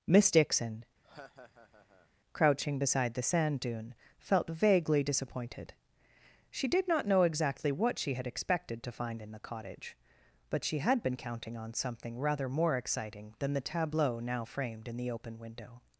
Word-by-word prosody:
Miss 195 +3 +8
Dixon, 115 -8 +3 1.5
crouching 145 -1 +3
beside 130 -3 +2
the 125 - -2
sand 155 -2 +2
dune, 115 -1 -6 0.2
felt 190 -3 +2
vaguely 165 -3 +4
disappointed. 135 -3 -3 0.8
She 265 - -2
did 370 +6 +2
not 315 -10 +2
know 190 -2 +6
exactly 150 -3 +1
what 230 - 0
she 140 - -1
had 130 0 -5
expected 120 -4 -2
to 125 - -6
find 115 -1 -6
in 110 0 -12
the 110 - -12
cottage, 110 - -10 0.5
but - - -2
she 155 - 0
had 250 - +3
been 125 -7 -1
counting 120 -2 -8
on 110 0 -9
something 120 -1 -4
rather 145 -1 0
more 155 +2 +1
exciting 105 -3 -4
than 140 0 -1
the 140 - 0
tableau 155 -4 0
now 120 0 -3
framed 115 -2 -6
in 120 0 -7
the 125 0 -3
open 115 -1 -8
window. 115 +1 -13
130 Hz, 160 wpm, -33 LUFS, 115-155 Hz, 1.5 s, Miss